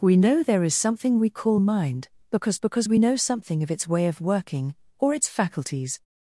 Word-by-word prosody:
We 185 -1 +6
know 240 - +5
there 220 - +2
is 160 -2 +1
something 230 - +2
we 225 0 +2
call 220 -1 +1
mind, 175 -11 0 0.2
because 215 -4 -1
because 225 0 -1
we 225 +1 +3
know 235 +3 +4
something 215 -11 -1
of 155 - -5
its 165 +1 -3
way 170 +1 +1
of 165 0 -6
working, 165 -7 -3 0.2
or 280 +2 +2
its 300 - +1
faculties. 140 - -4
200 Hz, 200 wpm, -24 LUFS, 165-225 Hz, 0.2 s, We